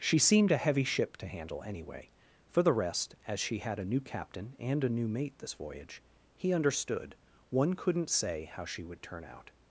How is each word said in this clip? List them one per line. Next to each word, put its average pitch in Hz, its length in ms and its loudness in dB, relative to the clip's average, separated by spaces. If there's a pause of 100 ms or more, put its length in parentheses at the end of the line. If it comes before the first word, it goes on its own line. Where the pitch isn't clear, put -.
She - 140 4
seemed 208 340 8
a 151 60 6
heavy 139 260 2
ship - 340 0
to 101 100 -8
handle, 78 340 -8
anyway. 82 480 -10 (380)
For - 160 2
the 170 100 6
rest, 92 400 0 (140)
as 104 120 -2
she 110 200 -2
had 90 180 -4
a 95 80 -4
new 123 160 0
captain 110 560 -8
and 135 260 0
a 131 60 2
new 117 180 0
mate 127 300 -4
this - 160 -10
voyage, 73 480 -12 (320)
he 185 220 0
understood, 135 600 0 (360)
one 147 240 4
couldn't 170 340 0
say 82 360 -2
how 87 200 -10
she - 180 -8
would 85 200 -12
turn 85 200 -10
out. 67 280 -16 (180)